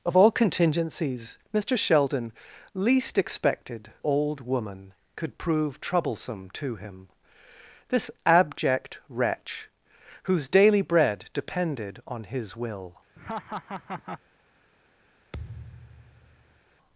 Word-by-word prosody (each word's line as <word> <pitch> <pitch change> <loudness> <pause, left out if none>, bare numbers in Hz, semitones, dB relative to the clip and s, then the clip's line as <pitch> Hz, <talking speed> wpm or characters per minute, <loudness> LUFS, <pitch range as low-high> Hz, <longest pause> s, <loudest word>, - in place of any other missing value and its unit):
Of 175 +1 +1
all 205 +4 +10
contingencies 165 - 0 0.2
Mister 215 +4 +1
Sheldon 140 - +3 0.4
least 235 +3 +2
expected 120 - -2
old 150 0 0
woman 100 -7 -5 0.2
could 160 - -7
prove 155 -4 -1
troublesome 125 - -3
to 130 -6 -5
him 95 -2 -14 0.8
this - - +2
abject 150 -6 +3
wretch, - - -3 0.6
whose 175 -7 0
daily 200 +6 +7
bread 155 - +2
depended 135 - -4
on 120 -3 -8
his 110 -1 -7
will. 100 -7 -8
145 Hz, 85 wpm, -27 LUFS, 115-175 Hz, 0.8 s, all